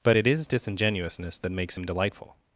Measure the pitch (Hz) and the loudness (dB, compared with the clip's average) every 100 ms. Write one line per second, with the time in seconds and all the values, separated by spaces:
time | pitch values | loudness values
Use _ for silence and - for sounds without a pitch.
0 | 120 110 117 156 156 123 - 98 107 101 | 6 4 4 0 0 -2 -2 0 0 0
1 | 85 - 87 - 92 92 90 - 87 90 | -4 -6 -8 -6 -6 -4 -4 -4 -4 0
2 | 98 - - - _ | -2 -2 -20 -20 _